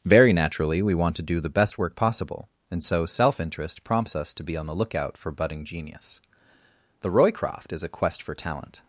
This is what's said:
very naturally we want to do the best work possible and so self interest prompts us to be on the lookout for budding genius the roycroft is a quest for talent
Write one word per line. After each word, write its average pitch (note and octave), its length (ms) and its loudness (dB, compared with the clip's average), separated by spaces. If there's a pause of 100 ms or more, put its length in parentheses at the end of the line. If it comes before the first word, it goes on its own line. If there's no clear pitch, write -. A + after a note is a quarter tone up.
very A2+ 280 8
naturally D#2+ 480 2
we G2+ 140 2
want E2 220 2
to - 40 -6
do E2+ 180 0
the D#2 180 -2
best G#2 220 2
work F2 160 -2
possible - 540 -2 (220)
and E2+ 120 -4
so E2+ 220 0
self B2 360 2
interest D#2 440 -8
prompts A2+ 320 -2
us D2+ 180 -4
to - 100 -10
be D#2+ 120 -6
on D#2 100 -6
the D#2 100 -8
lookout F2 420 -4
for - 120 -8
budding D2+ 360 -6
genius D#2 560 -14 (800)
the F#2 80 -2
roycroft - 600 0
is D#2+ 120 -6
a E2 40 -8
quest - 340 -4
for D#2+ 120 -10
talent - 440 -10 (120)